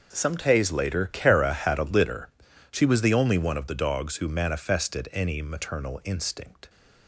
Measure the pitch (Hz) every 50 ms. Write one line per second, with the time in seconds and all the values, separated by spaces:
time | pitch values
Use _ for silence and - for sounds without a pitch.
0 | _ _ - - - 143 170 165 - 143 123 113 104 90 80 71 67 - 82 87
1 | 95 - - - - 143 104 80 69 69 67 - - - 76 - 76 71 95 104
2 | 90 58 60 55 - - _ _ - _ - - - _ - - 147 135 127 113
3 | 110 113 110 120 135 127 101 87 82 82 76 73 67 69 73 67 76 73 69 67
4 | 69 71 - - 90 78 78 85 85 82 78 78 - - 98 87 - - - 71
5 | - - - 98 92 87 80 73 76 73 78 78 - - - 76 69 67 65 71
6 | _ 95 98 80 - - - - - - - _ - - _ _ _ _ _ _
7 | _